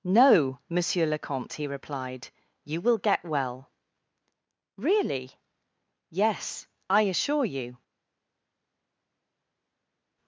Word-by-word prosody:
"No, 180 Hz, -, +6 dB
Monsieur 175 Hz, 0 st, +1 dB
le 155 Hz, -1 st, -1 dB
Comte," 135 Hz, -4 st, -5 dB
he 150 Hz, -1 st, -4 dB
replied, 135 Hz, -2 st, -7 dB, 0.3 s
"you 155 Hz, +3 st, -4 dB
will 235 Hz, +3 st, +4 dB
get 205 Hz, -1 st, +1 dB
well." 135 Hz, -5 st, -3 dB, 1.1 s
"Really?" 225 Hz, -, 0 dB, 0.8 s
"Yes, 205 Hz, +5 st, -1 dB, 0.2 s
I 205 Hz, +3 st, +6 dB
assure 265 Hz, -, +1 dB
you." 125 Hz, -, -6 dB
160 Hz, 90 wpm, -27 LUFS, 135-210 Hz, 1.1 s, No